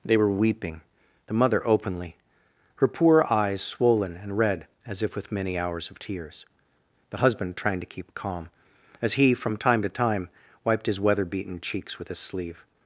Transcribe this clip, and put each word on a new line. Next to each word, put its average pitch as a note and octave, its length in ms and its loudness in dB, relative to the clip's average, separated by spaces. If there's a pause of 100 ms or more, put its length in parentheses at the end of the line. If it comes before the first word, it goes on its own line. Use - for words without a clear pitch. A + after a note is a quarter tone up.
They A2+ 140 4
were G#2 140 4
weeping, G2 500 0 (460)
the G#2 80 -6
mother A2+ 320 2
openly, F2+ 480 0 (600)
her - 120 2
poor E3 420 6
eyes G2+ 320 0
swollen G#2+ 560 2
and G2+ 200 -6
red G2+ 280 2 (200)
as G#2+ 180 -4
if G#2 120 -4
with - 160 -6
many F#2+ 280 -2
hours F2 320 -6
of F#2+ 80 -20
tears, E2+ 480 -10 (640)
the G2+ 60 -8
husband G#2 380 0
trying G2 260 -2
to F2 40 -10
keep - 300 -14
calm, F2 340 -8 (500)
as A2+ 140 0
he C3 220 4
from A2 220 -4
time A#2 260 2
to G2 60 -2
time G#2 400 -2 (340)
wiped A2+ 240 0
his G2 120 -2
weather G2+ 260 2
beaten F2+ 340 -6
cheeks - 400 -8
with - 80 -10
his F2+ 120 -6
sleeve. F2 460 -8 (200)